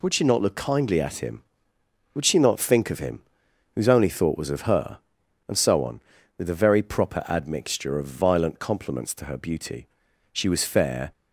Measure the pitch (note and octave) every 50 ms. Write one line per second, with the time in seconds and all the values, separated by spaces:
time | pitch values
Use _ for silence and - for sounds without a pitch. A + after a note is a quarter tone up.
0 | - F#3 - - E3 C3 A#2+ A#2 G2 G2 - - - - C#3 C#3+ C#3 A2+ F#2 D#2+
1 | D2 C#2+ - - B1+ A#1 A1+ A1+ _ _ _ _ _ _ _ _ _ _ _ _
2 | _ _ _ C#3+ D3 - - E3+ C#3+ A#2+ G2+ - - - B2+ A#2 A2 - E2 -
3 | D2+ B1 A1+ - _ _ _ _ _ _ _ _ _ _ _ A#2+ G#2+ A#2+ B2+ A#2+
4 | G#2 F#2 - - F#2 D#2+ C#2 D2+ D#2 C#2 C#2+ C#2 - A2+ G#2 D#2 A1 G#1+ G#1+ -
5 | _ _ _ _ _ _ _ _ _ - G2 - - - F#2 D2+ C2 A#1+ A1+ A1+
6 | _ _ _ _ _ _ _ - F2+ E2+ F2 E2 G#2+ G#2+ G#2 G#2 G#2 _ - -
7 | F#2+ - - F2 - - E2+ E2 C#2 D2+ D#2 D2+ - - - - - C2+ C#2 D2
8 | C#2 C#2 B1+ C#2 F2+ F#2 F2+ E2+ E2 D#2+ D2 _ - - G#2+ F#2+ - - C#2 B1
9 | A#1 - - - D2+ D2 C2+ B1+ - E2 E2 D#2 - - - - C2+ _ _ _
10 | _ _ _ _ _ _ _ - - G2 F2 - - - - G#2 E2 C2+ B1+ B1
11 | C2 - _ _ _ _